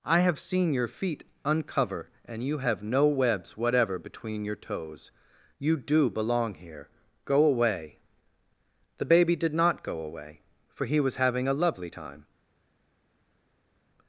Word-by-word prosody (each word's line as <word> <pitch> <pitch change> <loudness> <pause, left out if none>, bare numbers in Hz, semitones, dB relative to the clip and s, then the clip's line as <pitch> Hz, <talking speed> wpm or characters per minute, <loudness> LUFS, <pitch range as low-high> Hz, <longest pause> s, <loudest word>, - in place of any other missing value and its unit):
I 165 +3 +4
have 180 -4 +2
seen 180 -3 +1
your 125 -2 0
feet 170 +5 -5 0.2
uncover, 155 +1 -1
and 115 0 -8
you 145 +2 -2
have 115 -5 -1
no 130 +7 +3
webs 120 - 0
whatever 120 -5 +2
between 110 +2 -8
your 105 0 -3
toes. 80 -4 -9 0.5
You 155 +3 +2
do 150 +1 +2
belong 115 0 -1
here. 80 -2 -15 0.4
Go 140 +2 +5
away!" 115 - +1 1.0
The - - -3
Baby 170 0 +6
did 165 -1 -1
not 170 +1 +3
go 80 - -5
away, 75 -1 -10 0.3
for - - -3
he 150 +1 +2
was 135 -3 +1
having 130 0 +1
a 135 - +2
lovely 145 - -1
time. 75 -2 -13
125 Hz, 145 wpm, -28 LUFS, 105-150 Hz, 1.0 s, Baby